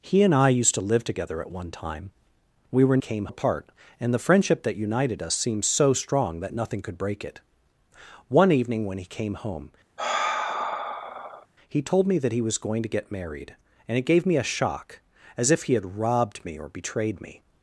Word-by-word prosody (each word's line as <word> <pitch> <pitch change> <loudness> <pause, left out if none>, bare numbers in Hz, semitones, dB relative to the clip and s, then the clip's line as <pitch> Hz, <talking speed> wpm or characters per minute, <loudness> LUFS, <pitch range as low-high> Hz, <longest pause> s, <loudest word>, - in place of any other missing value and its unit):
"He 195 +2 +5
and 195 -4 +6
I 135 -1 +6
used 125 -2 +5
to - - -2
live 115 +5 +1
together - - -5
at - - -12
one 90 -1 -10
time. 80 +4 -10 0.6
We 130 +1 +5
were 135 0 +5
came 110 -6 -2
apart, - - -3 0.3
and 120 +1 0
the 120 - -1
friendship 170 0 +4
that - - -2
united 110 +6 -2
us 80 0 -1
seemed 110 -4 -1
so 140 +2 +5
strong 130 - -1
that 95 - -7
nothing 115 -2 -5
could 85 - -11
break 100 +1 -5
it. - - -12 0.9
"One 170 +8 +7
evening 120 -6 +1
when 95 -1 -6
he 90 - -10
came 105 +1 -6
home, - - -9 2.0
he 150 - -1
told 190 +6 +2
me 185 -3 +3
that 125 -5 -1
he 120 - 0
was 110 -1 0
going 110 +2 -3
to 115 - -5
get 105 0 -5
married, 80 -7 -10 0.3
and 115 - -3
it 125 - -1
gave 170 +2 +5
me 175 -5 +4
a 130 - 0
shock - - -3 0.4
as 120 +7 +4
if 165 - +2
he 130 - +2
had 100 -3 -4
robbed 115 -1 0
me 80 -3 -10
or 75 - -12
betrayed 110 +4 -5
me. - - -17
115 Hz, 200 wpm, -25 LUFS, 100-135 Hz, 2.0 s, One